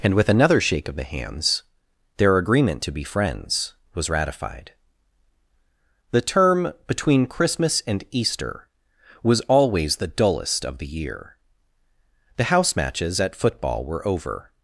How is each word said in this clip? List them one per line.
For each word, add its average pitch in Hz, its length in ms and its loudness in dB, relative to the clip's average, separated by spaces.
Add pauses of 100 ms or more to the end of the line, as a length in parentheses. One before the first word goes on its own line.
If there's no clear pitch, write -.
And 101 140 4
with 104 140 4
another 135 300 6
shake - 280 -2
of 69 80 -10
the 67 80 -8
hands 60 600 -6 (540)
their 98 200 4
agreement 104 460 2
to - 80 -8
be 71 120 -8
friends 71 720 -4 (220)
was 82 140 -4
ratified. 78 640 -6 (1400)
The 120 100 4
term 185 520 2 (140)
between 135 380 2
Christmas 160 600 -2
and 101 240 -4
Easter - 580 -6 (540)
was 113 200 4
always 110 540 2
the 92 120 -6
dullest 80 580 0
of 64 120 -8
the 71 80 -10
year. 71 500 -10 (1000)
The 123 80 0
house 180 320 2
matches 85 440 -4
at 95 160 -2
football 64 480 -2
were 78 220 -8
over. 76 440 -4 (140)